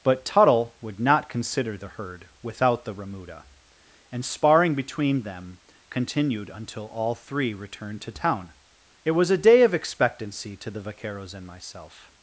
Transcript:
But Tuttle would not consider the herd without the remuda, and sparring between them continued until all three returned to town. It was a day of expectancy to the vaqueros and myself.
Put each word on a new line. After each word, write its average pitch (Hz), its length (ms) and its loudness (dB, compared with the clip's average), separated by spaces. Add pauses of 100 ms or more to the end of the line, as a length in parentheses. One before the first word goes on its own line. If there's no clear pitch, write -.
But 131 220 2
Tuttle 123 560 4
would 107 180 -10
not 135 300 4
consider 113 480 -4
the 92 120 -12
herd 90 380 -12 (140)
without 123 440 0
the 110 80 -8
remuda, 95 500 -14 (680)
and 123 140 -6
sparring 160 480 4
between 139 480 0
them 90 380 -12 (300)
continued 127 600 -2
until 107 340 -12
all 113 300 -4
three 135 380 -4
returned 104 500 -12
to - 80 -10
town. 101 420 -4 (500)
It 160 80 0
was 170 200 2
a 190 60 4
day 220 260 8
of 208 100 4
expectancy 113 840 -4
to - 140 -10
the 104 100 -10
vaqueros 101 520 -10
and 95 120 -14
myself. 87 680 -18 (120)